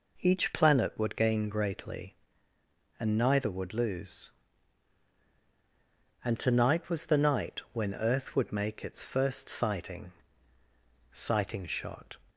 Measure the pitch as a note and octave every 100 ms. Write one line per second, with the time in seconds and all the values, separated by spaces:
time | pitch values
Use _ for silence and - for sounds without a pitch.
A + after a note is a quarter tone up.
0 | _ - F#3 F#3 - - D#3 C#3 F#2+ -
1 | G#2+ - A2+ A2 G#2+ G#2+ G#2 F#2+ - F2+
2 | F#2+ _ _ _ _ _ _ _ _ _
3 | A2 G#2+ B2 C#3 A#2 F#2 F2+ G#2+ A#2 F2+
4 | F#2 - - _ _ _ _ _ _ _
5 | _ _ _ _ _ _ _ _ _ _
6 | _ _ B2 A2+ C3+ B2 A#2+ E3 - E3+
7 | - D3 D3 B2+ F2 - - A#2 G2+ G2
8 | A2+ C3 - C#3+ A#2+ G#2 G#2 - F#2+ -
9 | - C3 C3+ - - - A2+ F#2+ - F2
10 | F2+ - _ _ _ _ _ _ _ _
11 | _ - - A2 G2 G2 F2+ - F#2+ F2+
12 | - - _